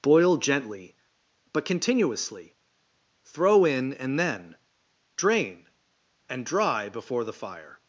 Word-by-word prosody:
Boil 165 +4 +6
gently, 110 -11 -2 0.6
but - - 0
continuously, 205 +7 -1 0.7
throw 195 +1 +4
in 135 -3 0
and 135 +3 -4
then, 95 - -2 0.6
drain, 85 -2 0 0.6
and 125 -1 -7
dry 160 - 0
before 115 +2 -5
the 110 - -9
fire. - - -14
135 Hz, 105 wpm, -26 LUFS, 110-175 Hz, 0.7 s, Boil